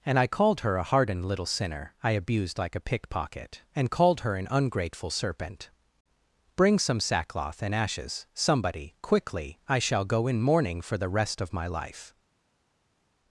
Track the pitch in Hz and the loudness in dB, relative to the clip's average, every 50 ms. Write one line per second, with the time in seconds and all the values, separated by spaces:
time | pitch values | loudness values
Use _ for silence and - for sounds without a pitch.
0 | _ 147 135 131 127 123 - - 202 214 202 - - 110 92 92 87 - - 139 | _ 2 4 4 4 2 4 4 4 4 4 4 2 0 2 2 0 2 4 4
1 | 131 110 95 87 90 95 101 92 87 - - - 110 85 76 71 71 - _ _ | 4 4 0 -2 0 -2 -2 -2 -2 -4 -2 -2 -2 -4 -4 -6 -10 -12 _ _
2 | - 117 110 104 87 - 117 107 95 85 - - 92 87 - - _ - 131 110 | 0 2 2 2 2 2 0 0 0 0 -2 -4 -4 -4 -4 -6 _ -2 -4 -4
3 | - - - 87 76 - - - - - - - _ _ _ 147 131 120 - - | -4 -6 -6 -6 -4 -4 -8 -12 -12 -12 -16 -20 _ _ _ -2 -2 0 2 4
4 | 175 180 175 - - 117 98 95 95 - 131 139 139 123 - 104 87 82 - - | 4 4 4 2 0 -2 -2 -2 -2 0 0 0 0 2 0 -2 -2 -2 -6 -8
5 | - 82 - - - 101 - - 87 80 - - - - _ _ _ _ _ _ | -8 -6 -4 -4 -4 -4 -4 -4 -8 -10 -8 -14 -18 -20 _ _ _ _ _ _
6 | _ _ _ _ _ _ _ _ _ _ _ - 185 202 214 190 - - 127 107 | _ _ _ _ _ _ _ _ _ _ _ 4 6 6 6 4 2 2 0 0
7 | - - 113 85 82 - - 92 71 73 - - 113 98 104 110 110 92 - - | 0 0 0 0 -2 -2 -6 -6 -6 -6 -6 -6 -4 -2 0 0 0 -2 -4 -6
8 | - - - - - _ _ - - - 156 131 92 90 - 78 71 76 _ _ | -8 -8 -10 -10 -12 _ _ -2 2 2 2 2 2 -2 -4 -4 -12 -12 _ _
9 | - - 208 208 _ - - 90 76 69 80 _ _ - 139 127 - - 123 101 | 0 2 2 2 _ -2 -6 -6 -6 -6 -12 _ _ -2 0 0 2 2 0 0
10 | 98 95 120 113 117 131 127 110 113 135 156 170 139 90 85 87 - - 113 95 | 2 2 0 0 2 2 0 2 2 4 4 4 2 0 -4 -6 -4 -4 -4 -2
11 | 95 92 92 107 107 - - - 98 87 - 87 82 87 85 80 - - - - | -2 0 0 0 0 0 -2 -6 -6 -4 -4 -4 -4 -4 -4 -6 -8 -8 -14 -18
12 | - - _ _ _ _ _ _ _ _ _ _ _ _ _ _ _ _ _ _ | -20 -20 _ _ _ _ _ _ _ _ _ _ _ _ _ _ _ _ _ _
13 | _ _ _ _ _ _ | _ _ _ _ _ _